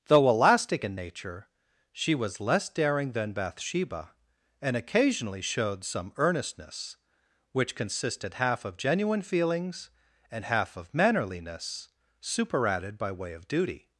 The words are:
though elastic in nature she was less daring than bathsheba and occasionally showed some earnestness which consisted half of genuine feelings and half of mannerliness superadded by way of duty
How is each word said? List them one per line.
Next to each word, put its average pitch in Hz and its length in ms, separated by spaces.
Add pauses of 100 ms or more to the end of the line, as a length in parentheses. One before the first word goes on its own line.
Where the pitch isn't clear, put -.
though 147 220
elastic 156 560
in 98 120
nature 92 560 (420)
she - 220
was 113 260
less 127 300
daring 143 440
than 107 200
bathsheba 95 800 (500)
and 127 160
occasionally 120 640
showed 101 420
some 98 340
earnestness 139 800 (540)
which 127 240
consisted - 600
half 123 300
of 95 120
genuine 208 440
feelings 170 680 (400)
and 113 140
half 110 320
of 85 180
mannerliness 98 960 (300)
superadded 107 800
by 101 140
way 90 200
of 80 160
duty 147 520